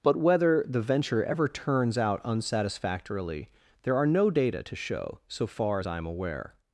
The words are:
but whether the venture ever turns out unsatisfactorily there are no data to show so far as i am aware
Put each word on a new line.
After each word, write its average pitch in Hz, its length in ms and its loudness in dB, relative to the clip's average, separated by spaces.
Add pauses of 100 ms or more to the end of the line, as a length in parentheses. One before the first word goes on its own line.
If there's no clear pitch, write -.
but 143 140 4
whether 165 500 4
the 123 140 0
venture 127 420 2
ever 156 240 0
turns 127 500 0
out 107 260 0
unsatisfactorily 101 1300 -4 (340)
there 131 120 2
are 143 100 2
no 185 240 4
data 131 320 0
to - 160 -10
show - 540 -8
so - 180 -4
far 104 320 -2
as 95 100 -4
i 85 120 -4
am 82 100 -6
aware 82 480 -6 (200)